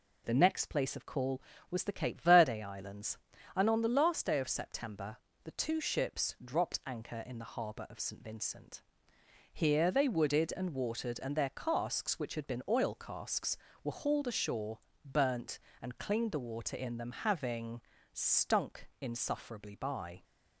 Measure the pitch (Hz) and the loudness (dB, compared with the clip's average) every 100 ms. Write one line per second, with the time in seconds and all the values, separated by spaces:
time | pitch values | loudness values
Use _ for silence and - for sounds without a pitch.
0 | _ _ - 123 185 - - 151 139 - | _ _ 0 6 6 4 -2 0 0 -4
1 | - 143 131 131 - - - 180 - - | -4 -2 0 -2 -8 -20 -4 -2 -2 -2
2 | 139 - 175 180 143 110 101 98 95 101 | -2 2 10 10 10 2 -4 -6 -8 -8
3 | 107 - _ - - - 208 226 226 254 | -8 -10 _ -20 -6 2 2 4 2 4
4 | 330 330 - 147 131 - - - 113 101 | 2 2 0 0 0 -4 -6 -8 -8 -6
5 | 101 110 _ _ - - - 320 - - | -8 -8 _ _ -12 -6 -2 -2 0 0
6 | 131 - - - 123 139 180 - 143 117 | -2 -2 -6 -6 -2 0 0 -2 -6 -8
7 | 113 117 - 120 113 - 107 107 - - | -6 -8 -6 -8 -6 -6 -6 -6 -10 -8
8 | - - 113 110 - 104 98 - _ _ | -8 -8 -10 -6 -8 -8 -14 -18 _ _
9 | _ _ _ - _ - 156 147 170 240 | _ _ _ -20 _ 0 2 4 4 4
10 | 285 170 151 147 160 - 180 135 120 113 | 2 4 4 4 2 -2 -2 0 -2 -2
11 | 127 120 135 147 139 - - 320 110 - | -4 -4 -2 0 0 -2 0 2 0 -4
12 | - - 151 - 143 123 - 247 151 - | -4 -4 -2 -4 -2 -4 2 2 2 -2
13 | - 90 95 - - - - - 147 - | -8 -6 -4 -4 -4 -6 -10 -6 -6 -2
14 | 285 294 262 - - 117 107 110 _ _ | 2 2 0 -2 -2 -2 -2 -6 _ _
15 | 139 143 131 123 - - - - 123 - | -2 2 2 2 -6 -12 -16 -10 -10 -8
16 | - 214 226 156 120 113 - - 127 120 | 0 0 2 -2 -2 -4 -4 -4 -4 -4
17 | 120 117 220 180 123 117 113 117 _ _ | -6 -2 0 0 0 -2 -4 -8 _ _
18 | _ - - - - 214 151 - - _ | _ -6 0 0 2 2 0 -10 -16 _
19 | 120 117 - 107 - 104 104 104 135 127 | -6 -4 -2 -4 -4 -10 -10 -6 -4 -4
20 | 87 90 - _ _ _ | -6 -10 -18 _ _ _